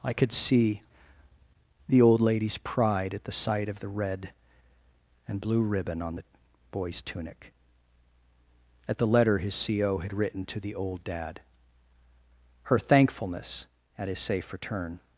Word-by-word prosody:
I 125 - -3
could 120 0 +1
see 115 -4 +5 1.1
the 130 - +6
old 115 -1 +7
lady's 110 -1 +1
pride 105 -5 -1
at 100 - -10
the - - -8
sight 105 -1 0
of 100 0 -9
the - - -10
red 95 -2 -6 1.0
and 100 - -6
blue 110 +3 0
ribbon 95 -6 -3
on 85 0 -7
the 85 - -10 0.5
Boy's 90 -3 -4
tunic, - - -11 1.3
at - - -4
the 120 - +2
letter 110 -3 +4
his 100 +2 -1
C 105 -2 +5
O 100 -1 0
had 100 +4 -9
written 100 -2 -4
to 105 - -8
the 105 +1 -9
"Old 95 -2 -7
Dad," 85 -3 -9 1.2
her - - +3
thankfulness 130 -10 +2 0.3
at 100 - -7
his 95 - -4
safe - - -1
return. 85 0 -8
105 Hz, 150 wpm, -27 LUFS, 95-110 Hz, 1.3 s, old